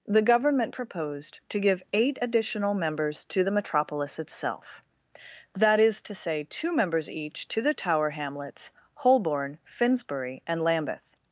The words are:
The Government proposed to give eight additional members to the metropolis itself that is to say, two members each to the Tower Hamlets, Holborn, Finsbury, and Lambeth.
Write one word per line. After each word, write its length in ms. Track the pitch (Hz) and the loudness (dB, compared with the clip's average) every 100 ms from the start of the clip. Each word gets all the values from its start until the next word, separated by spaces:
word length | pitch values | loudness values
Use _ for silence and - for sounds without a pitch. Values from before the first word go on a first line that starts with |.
| - | 4
The 160 | 214 | 4
Government 500 | 220 240 285 269 233 | 6 4 4 2 0
proposed 680 | - 240 180 151 143 147 - _ | -4 -8 -4 -4 -6 -10 -16 _
to 100 | 208 | 0
give 220 | 196 185 - | 2 0 0
eight 260 | 214 254 269 | 0 0 0
additional 540 | 240 233 220 214 202 | 0 0 0 -2 0
members 500 | 202 165 151 151 151 - | 0 0 0 -2 -4 -4
to 100 | 190 | 0
the 60 | 185 | 2
metropolis 720 | 202 202 151 151 147 143 - | 0 2 0 0 -4 -4 -4
itself 600 | 160 - 131 95 - - _ _ _ - - - _ | -6 -4 -4 -6 -14 -20 _ _ _ -20 -20 -20 _
that 240 | 185 214 214 | 0 2 6
is 240 | 220 208 | 4 2
to 100 | - | -8
say, 320 | 202 175 156 | -6 -4 -4
two 260 | 151 - 330 | -6 -6 -2
members 380 | 330 180 160 151 | 0 2 0 -2
each 380 | 151 151 - - | -8 -8 -10 -6
to 160 | 220 | -2
the 100 | 254 | -2
Tower 380 | 294 185 160 151 | -2 0 0 0
Hamlets, 580 | 147 143 143 143 - - _ _ | -2 -6 -6 -10 -10 -14 _ _
Holborn, 640 | - 254 262 175 143 139 151 | 0 4 4 4 -2 -4 -8
Finsbury, 760 | - - 240 254 - 139 127 131 | -18 -2 2 2 -2 -6 -6 -8
and 160 | - 165 | -6 0
Lambeth. 560 | 165 165 143 95 _ _ _ | 2 0 -2 -8 _ _ _